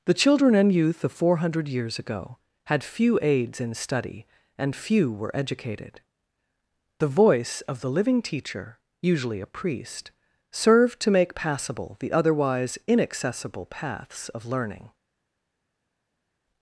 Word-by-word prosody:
The 180 - +4
children 275 +2 +6
and 200 0 +6
youth 165 -1 +1
of - - -1
four 175 +1 +2
hundred 165 -2 -2
years 120 -4 -4
ago 115 +3 -9 0.3
had 150 -4 0
few 230 -1 +2
aids 135 -5 0
in 115 -2 -5
study, 115 -3 -6 0.3
and 140 0 -3
few 195 - +1
were 110 0 -8
educated. 130 -6 -7 1.0
The 155 - +1
voice 135 - +4
of 135 -5 -8
the 130 - -4
living 235 - +2
teacher, 125 - -8 0.2
usually 130 - -1
a - - -10
priest, - - -8 0.4
served 235 +2 +5
to 215 - +2
make 180 -2 +3
passable 125 - -5
the - - -7
otherwise 145 -6 +1
inaccessible 195 - -1
paths - - -10
of 115 0 -12
learning. 115 -6 -6
140 Hz, 135 wpm, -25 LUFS, 120-180 Hz, 1.0 s, children